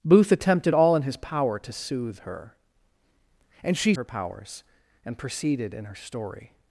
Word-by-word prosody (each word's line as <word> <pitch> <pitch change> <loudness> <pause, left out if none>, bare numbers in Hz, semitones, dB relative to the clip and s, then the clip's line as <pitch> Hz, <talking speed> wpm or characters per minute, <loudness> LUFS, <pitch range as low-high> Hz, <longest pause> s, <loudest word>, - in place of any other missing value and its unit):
Booth 195 +5 +8
attempted 180 -4 +3
all 165 +1 +7
in 155 - +1
his 135 -1 -5
power 135 -8 -3
to 110 +4 -14
soothe 120 -2 -6
her; - - -14 1.1
and 180 +1 0
she 215 +6 +3
her 180 - -2
powers, 100 -1 -10 0.4
and 120 0 -10
proceeded 135 -4 -4
in 105 +1 -11
her 105 -1 -15
story. - - -11
135 Hz, 160 wpm, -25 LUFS, 110-165 Hz, 1.1 s, Booth